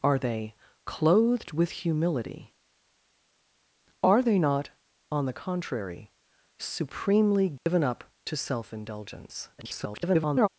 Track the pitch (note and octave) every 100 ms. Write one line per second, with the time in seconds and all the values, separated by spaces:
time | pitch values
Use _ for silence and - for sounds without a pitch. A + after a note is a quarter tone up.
0 | D3 C3+ B2+ A2+ A2 _ - _ - -
1 | D#3 G3 A#3 A#3+ - D3+ E3+ - E3+ D#3
2 | E3+ C#3+ - - G2+ _ _ _ _ _
3 | _ _ _ _ _ _ _ _ _ _
4 | F#3 G#3+ A#3+ G3+ D3+ C#3 D3 _ _ _
5 | _ D3 C3+ B2 - F3+ - A#2+ G2 F2
6 | G#2+ _ _ _ _ _ - - D3 -
7 | - G#3 G#3+ G3+ F#3+ C#3+ E3 F3 C#3 A#2+
8 | - _ - D3 - B2 A2+ A2 G#2+ G#2+
9 | G#2 - E2+ - - - A2+ - - G#2
10 | F3 F3 D#3 C#3+ G#3+